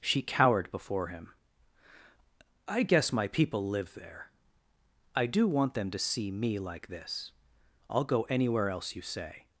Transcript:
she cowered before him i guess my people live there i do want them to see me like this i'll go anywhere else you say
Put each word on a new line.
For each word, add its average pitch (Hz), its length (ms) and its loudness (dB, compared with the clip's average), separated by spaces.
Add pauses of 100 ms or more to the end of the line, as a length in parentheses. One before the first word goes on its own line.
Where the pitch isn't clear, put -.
she - 200 0
cowered 117 500 4
before 95 360 -4
him 85 260 -12 (1300)
i 233 160 0
guess 165 300 4
my 107 140 2
people 104 420 0
live 98 240 -4
there - 380 -14 (840)
i 123 120 2
do 208 200 4
want 139 280 2
them 98 160 -2
to 95 80 -4
see 104 320 -2
me 107 280 -2
like 87 280 -8
this - 440 -10 (580)
i'll 127 140 0
go 127 200 2
anywhere 117 460 2
else 92 260 -6
you 92 60 -8
say - 440 -10 (160)